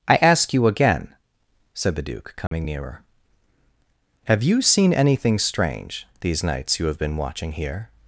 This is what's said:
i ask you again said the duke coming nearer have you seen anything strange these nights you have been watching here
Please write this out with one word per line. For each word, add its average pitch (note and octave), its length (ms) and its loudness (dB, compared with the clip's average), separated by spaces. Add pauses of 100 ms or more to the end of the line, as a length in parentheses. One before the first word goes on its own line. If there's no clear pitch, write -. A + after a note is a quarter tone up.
i - 100 6
ask E3 360 2
you A#2+ 140 4
again G#2+ 460 2 (600)
said F#2 220 -2
the D#2 60 -4
duke C2 340 -10
coming E2 300 -6
nearer C#2+ 400 -8 (1200)
have G#2+ 160 2
you G#3+ 180 4
seen F#3+ 320 4
anything C3 460 2
strange A1+ 680 -4 (140)
these E2 200 -2
nights C#2 380 -4
you E2 60 -2
have D#2 140 -2
been D2+ 180 -2
watching D2 340 -6
here D#2+ 380 -8 (180)